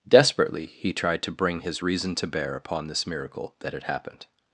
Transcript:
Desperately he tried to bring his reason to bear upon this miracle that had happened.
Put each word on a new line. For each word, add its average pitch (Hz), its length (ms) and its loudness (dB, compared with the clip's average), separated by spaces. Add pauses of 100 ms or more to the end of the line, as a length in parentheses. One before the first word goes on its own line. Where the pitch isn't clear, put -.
Desperately 113 580 6
he - 280 -6
tried 85 280 -2
to - 100 -8
bring 87 300 -2
his 82 220 -6
reason 90 340 0
to 85 120 -4
bear 71 280 -4
upon 78 320 -6
this 73 180 -4
miracle - 540 -8
that - 140 -8
had 71 100 -10
happened. - 440 -8 (260)